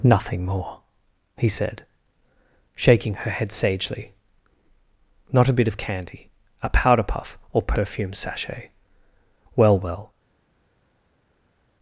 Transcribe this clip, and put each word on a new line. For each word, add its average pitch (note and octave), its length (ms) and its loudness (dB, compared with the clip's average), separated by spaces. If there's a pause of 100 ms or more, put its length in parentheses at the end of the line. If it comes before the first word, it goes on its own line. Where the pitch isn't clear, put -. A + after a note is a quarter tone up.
'Nothing G2+ 420 2
more,' F#2+ 340 -6 (580)
he A#2 120 2
said, - 340 -2 (920)
shaking A#2 380 4
her G2+ 180 -8
head G#2 200 -4
sagely. - 640 -2 (1160)
'Not B2+ 180 4
a C3 40 0
bit A#2+ 140 2
of G#2+ 100 -4
candy; - 520 -10 (320)
a - 80 -8
powder B2 340 4
puff - 340 -6 (140)
or A#2+ 100 2
perfume G2+ 520 -4
sachet. - 560 -8 (880)
Well, G#2+ 220 6
well! F#2 360 -8 (1700)